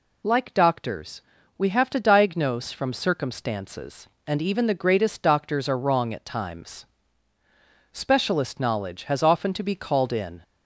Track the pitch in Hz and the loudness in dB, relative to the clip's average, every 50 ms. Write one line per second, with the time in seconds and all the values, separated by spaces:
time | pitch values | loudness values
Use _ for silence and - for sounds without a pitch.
0 | _ _ _ _ - 202 226 254 254 - _ 196 175 170 165 - - 127 101 80 | _ _ _ _ -2 0 0 0 0 0 _ 4 4 4 4 0 -8 -8 -8 -8
1 | 78 - - - _ _ _ _ _ _ _ - 190 196 180 240 262 - - 262 | -10 -14 -18 -20 _ _ _ _ _ _ _ -2 -2 0 2 2 0 2 0 0
2 | 202 220 202 202 208 196 160 170 151 135 120 120 - - - - 139 127 120 - | 4 6 6 6 6 4 2 0 0 0 0 -2 -6 -10 -8 -4 -4 -4 -4 -2
3 | - 180 175 - 147 127 - - _ 127 110 101 98 - - - 65 - - - | -2 -2 -2 0 -4 -6 -6 -6 _ -6 -6 -6 -8 -10 -12 -12 -12 -12 -14 -18
4 | - _ _ _ _ - 151 147 147 185 196 226 240 226 202 165 - 180 185 196 | -20 _ _ _ _ -4 -4 -2 -2 -2 0 0 0 0 -2 0 2 2 4 4
5 | 220 208 - - - 170 147 147 - - 151 143 131 143 135 123 127 143 135 127 | 2 0 -2 0 2 2 2 2 0 -2 -4 -2 0 -2 -2 0 0 0 2 2
6 | 120 113 107 - _ - - 120 101 87 85 85 - - - - - _ _ _ | 0 -2 -6 -8 _ -8 -6 -6 -6 -6 -10 -12 -14 -16 -18 -20 -20 _ _ _
7 | _ _ _ _ _ _ _ _ _ _ _ _ _ _ _ _ _ _ _ - | _ _ _ _ _ _ _ _ _ _ _ _ _ _ _ _ _ _ _ -14
8 | - - 269 269 - - 190 151 131 - - - 131 120 113 104 101 92 87 - | 0 2 2 2 2 0 0 0 0 -4 -4 -2 0 0 0 0 -4 -6 -10 -12
9 | - - 143 131 156 156 170 - - 196 180 - 190 202 196 - - - 147 135 | -4 -4 -2 2 4 4 4 2 0 -4 -4 -4 -4 -4 -4 -6 -4 0 0 0
10 | 131 123 123 110 98 85 87 85 _ _ _ _ _ | 2 0 -2 -4 -4 -6 -10 -14 _ _ _ _ _